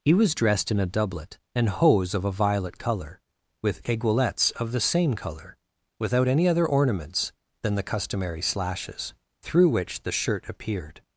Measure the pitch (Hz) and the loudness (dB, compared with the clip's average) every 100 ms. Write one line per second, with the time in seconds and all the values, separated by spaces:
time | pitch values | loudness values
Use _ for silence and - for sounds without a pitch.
0 | - 180 214 - 110 104 - 104 92 110 | 4 4 4 2 2 2 0 0 0 0
1 | 104 90 80 - _ 123 113 92 165 104 | -2 -4 -10 -18 _ 0 0 4 4 4
2 | 92 95 95 95 104 101 90 - 117 107 | 2 -2 -2 0 0 2 -4 -6 -4 -4
3 | 78 - _ _ _ _ 107 - - 113 | -6 -14 _ _ _ _ -4 -2 -4 0
4 | 113 113 120 - - - 117 120 - 170 | 2 2 0 0 -2 -2 -4 -2 0 0
5 | 170 117 82 78 - - _ _ _ _ | 0 0 -4 -8 -14 -20 _ _ _ _
6 | 107 123 127 139 180 165 170 139 139 95 | 0 2 2 2 2 2 2 2 2 0
7 | 76 - - _ _ _ 107 101 - 107 | -4 -6 -8 _ _ _ -2 -2 -2 -4
8 | - 101 92 82 - 101 92 90 - - | -4 -4 -4 -4 -4 -4 -4 -6 -8 -12
9 | - - _ _ - 165 180 113 85 - | -14 -14 _ _ 0 4 4 4 -2 -6
10 | - - - 101 - - - 98 78 - | -6 -4 -2 -4 -6 -10 -6 -6 -6 -18
11 | _ | _